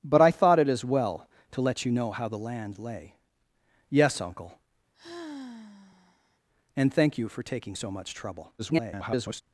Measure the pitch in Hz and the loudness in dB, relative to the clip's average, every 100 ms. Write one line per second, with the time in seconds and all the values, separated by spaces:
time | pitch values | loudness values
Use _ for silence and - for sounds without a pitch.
0 | 147 151 165 - 185 170 143 123 123 135 | 4 8 8 8 6 6 4 0 0 0
1 | 110 82 - _ _ - 127 123 127 120 | 0 -4 -12 _ _ -2 -2 0 0 0
2 | 117 104 113 104 110 120 104 98 117 104 | -2 -4 -6 -6 -8 -8 -10 -12 -12 -12
3 | 78 _ _ _ _ _ _ _ _ 143 | -16 _ _ _ _ _ _ _ _ 4
4 | 147 - 90 - 87 - _ _ _ _ | 4 2 -8 -10 -16 -18 _ _ _ _
5 | 339 349 330 285 254 233 214 202 196 185 | -16 -14 -12 -12 -12 -14 -18 -20 -20 _
6 | _ _ _ _ _ _ _ - 135 - | _ _ _ _ _ _ _ 0 2 4
7 | 151 135 110 - - 123 107 95 107 98 | 2 2 -6 -6 -6 -6 -6 -8 -8 -8
8 | 87 - 107 90 78 - 110 160 110 98 | -10 -10 -10 -10 -16 -12 -2 -2 -2 -8
9 | 95 123 113 - _ | -4 -4 -4 -12 _